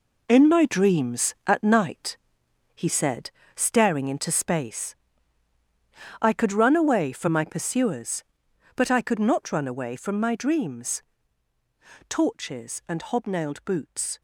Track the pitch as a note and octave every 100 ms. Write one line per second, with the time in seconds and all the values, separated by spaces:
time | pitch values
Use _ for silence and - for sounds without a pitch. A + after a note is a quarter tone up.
0 | _ _ - B3 D4+ E4+ D4+ F3+ G3+ E3+
1 | B2 A#2+ - - - G#3 G#3+ A3+ F#3+ -
2 | - - _ _ _ _ _ _ E3+ -
3 | D3+ A#2 - _ _ - - A#3 G#3+ D3+
4 | C3+ C#3 - - - E3+ A#2 - - -
5 | _ _ _ _ _ _ _ _ _ _
6 | - - A3+ A3 A3 G3+ A#3 E4 D4+ A3+
7 | C#3+ - F3 D#3+ D#3 F3 - B3 B3 C3
8 | A2+ - _ _ _ _ _ - B3+ B3
9 | - A3 G#3+ - - E3+ C3+ B2+ A#2+ B2
10 | - G3+ A3+ A#3 B3+ E4 F3+ A#2+ A#2+ -
11 | _ _ _ _ _ _ _ _ _ -
12 | _ - D#4 - - B2+ A2+ - - E3
13 | - A#3+ G#3+ F#3 D3+ C#3+ - F3+ - -
14 | - -